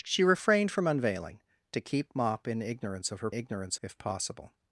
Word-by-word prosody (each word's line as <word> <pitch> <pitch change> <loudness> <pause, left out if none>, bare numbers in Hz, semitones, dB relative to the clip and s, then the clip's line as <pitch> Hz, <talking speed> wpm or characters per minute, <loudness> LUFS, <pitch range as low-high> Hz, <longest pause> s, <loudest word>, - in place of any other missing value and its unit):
She 190 - +3
refrained 200 +3 +6
from 195 -4 +1
unveiling, 125 -11 0 0.3
to - - -1
keep 140 0 -3
Mop 110 -3 0
in 115 -1 -2
ignorance 105 -6 -4
of 105 - -9
her 110 - -2
ignorance, 105 -5 -4
if - - -11
possible. - - -5
120 Hz, 180 wpm, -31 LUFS, 105-155 Hz, 0.3 s, refrained